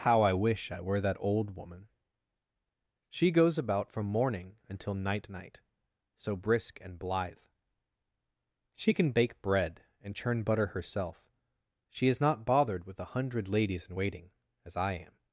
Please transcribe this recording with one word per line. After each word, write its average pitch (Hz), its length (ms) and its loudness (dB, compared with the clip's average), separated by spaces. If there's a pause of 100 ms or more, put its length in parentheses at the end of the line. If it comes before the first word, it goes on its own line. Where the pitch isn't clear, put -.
"How 117 160 6
I 98 100 6
wish 104 380 0
I 92 100 -10
were 98 180 0
that 98 200 0
old 101 360 0
woman. 92 320 -16 (1200)
She - 220 2
goes 165 300 4
about 104 320 -2
from 107 160 -4
morning 104 500 -2 (100)
until 98 280 -6
night 98 340 -4
night, 92 320 -14 (540)
so 104 200 -4
brisk 107 460 -2
and 92 160 -14
blithe. 92 480 -4 (1300)
She - 220 2
can 160 160 2
bake 120 320 2
bread 95 400 0 (180)
and 101 140 -10
churn 120 260 -2
butter 107 320 0
herself; - 560 -6 (580)
she - 200 0
is 127 120 2
not 143 260 0
bothered 113 420 2
with 95 120 -12
a 90 140 -10
hundred 123 340 -4
ladies 98 380 0
in 90 100 -14
waiting 92 380 -4 (340)
as 87 120 -10
I 95 160 0
am." - 260 -12 (140)